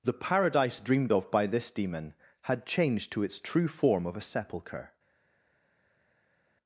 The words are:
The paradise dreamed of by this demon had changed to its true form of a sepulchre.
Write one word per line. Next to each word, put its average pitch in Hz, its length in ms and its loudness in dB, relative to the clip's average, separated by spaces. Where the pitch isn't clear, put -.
The 120 100 2
paradise 151 640 2
dreamed 127 340 2
of 95 180 2
by 104 160 2
this 113 260 0
demon 82 420 -6
had 123 220 -4
changed 131 460 0
to 104 120 -2
its - 140 -4
true 170 300 0
form 101 380 2
of 87 100 -6
a 104 60 -6
sepulchre. - 720 -8